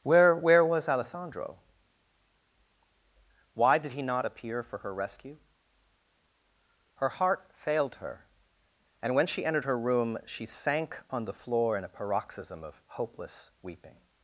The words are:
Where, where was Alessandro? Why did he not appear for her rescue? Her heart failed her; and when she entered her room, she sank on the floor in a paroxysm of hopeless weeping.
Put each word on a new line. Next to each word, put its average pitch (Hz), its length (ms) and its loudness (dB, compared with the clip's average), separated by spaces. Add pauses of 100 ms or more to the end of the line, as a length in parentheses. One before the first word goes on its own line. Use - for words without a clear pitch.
Where, 170 320 8
where 165 300 6
was 160 240 0
Alessandro? 143 680 -4 (1900)
Why 123 240 6
did 147 140 -4
he 135 100 -6
not 127 240 -2
appear 117 380 -6
for - 160 -10
her 98 140 -8
rescue? 101 440 -8 (1600)
Her 135 140 0
heart 185 440 -2
failed 151 420 -2
her; 64 300 -10 (760)
and 123 140 -2
when 151 120 2
she - 180 -6
entered 156 200 -2
her 131 140 0
room, 117 480 0
she - 200 -10
sank - 540 -4 (100)
on 120 140 -4
the 104 100 -8
floor 117 420 0
in 95 80 -4
a 87 40 -12
paroxysm 101 760 -6
of 76 220 -14
hopeless - 640 -10 (120)
weeping. 80 340 -14 (280)